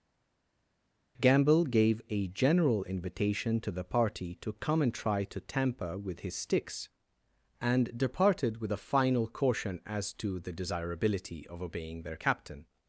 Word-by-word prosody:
Gamble 140 +5 +6
gave 110 -4 +3
a 100 -3 -1
general 130 - +3
invitation 100 +5 -1
to 105 - -4
the 90 +1 -5
party 95 -3 0
to 110 - -6
come 155 +9 0
and 125 -5 +2
try 100 -3 -1
to - - -8
tamper 125 -10 -2
with 95 -3 -7
his - - -6
sticks, - - -2 0.7
and 120 0 +1
departed 130 - +2
with 110 -2 -4
a 105 - 0
final 130 +2 +2
caution 110 - -1
as 105 -1 -3
to 100 -4 -4
the 90 +1 -8
desirability 85 0 -3
of 85 +1 -11
obeying 80 -1 -7
their 80 -1 -8
captain. 75 +2 -2
105 Hz, 145 wpm, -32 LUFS, 90-125 Hz, 0.7 s, Gamble